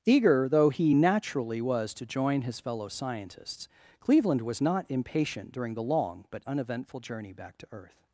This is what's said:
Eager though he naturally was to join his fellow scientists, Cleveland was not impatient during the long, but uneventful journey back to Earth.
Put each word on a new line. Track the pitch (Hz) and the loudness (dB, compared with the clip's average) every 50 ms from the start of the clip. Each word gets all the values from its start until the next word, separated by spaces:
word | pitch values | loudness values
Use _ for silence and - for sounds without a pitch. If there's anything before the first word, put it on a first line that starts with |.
| _ | _
Eager | 220 254 285 233 190 143 131 131 131 | 4 4 6 6 6 6 6 4 4
though | 151 151 151 151 | 6 6 6 6
he | 135 - 165 156 143 | 4 4 4 4 6
naturally | 143 160 180 202 214 - - - 143 117 113 113 117 | 6 6 6 4 2 -2 -4 -6 -6 -4 -4 -6 -4
was | 117 127 127 117 110 104 - | -2 -2 0 -2 -2 -4 -8
to | - 123 | -12 -12
join | 113 - 135 135 139 143 139 | -8 -4 -2 0 0 0 0
his | 120 127 113 - | -2 -4 -8 -8
fellow | _ 127 117 113 104 | _ -8 -6 -6 -8
scientists, | 98 - - 139 131 120 107 98 90 - - - - - - - _ _ _ _ - _ _ | -10 -10 -8 -8 -8 -8 -8 -10 -14 -16 -16 -16 -16 -14 -14 -16 _ _ _ _ -20 _ _
Cleveland | _ - 277 320 233 196 143 123 | _ 4 4 4 4 4 0 0
was | 113 117 117 - | 0 -4 -2 0
not | 135 156 185 190 - _ | 0 0 0 -2 -4 _
impatient | 135 127 123 - - 160 151 - - 110 95 - | -4 -4 -4 -2 -2 -2 -2 -2 -4 -10 -12 -10
during | - 127 123 117 110 | -8 -8 -8 -6 -6
the | 113 | -6
long, | 113 123 151 160 120 87 85 92 98 _ | -4 0 0 0 0 -2 -6 -14 -16 _
but | - 113 _ | -14 -12 _
uneventful | 131 139 143 123 113 123 120 131 _ - 127 | -4 -4 -4 -4 -4 -6 -8 -8 _ -12 -14
journey | 117 - 120 110 107 98 95 | -10 -10 -10 -10 -10 -12 -14
back | 92 92 87 _ | -16 -16 -18 _
to | - - _ | -20 -20 _
Earth. | 117 104 90 - _ _ _ _ | -16 -18 -18 -20 _ _ _ _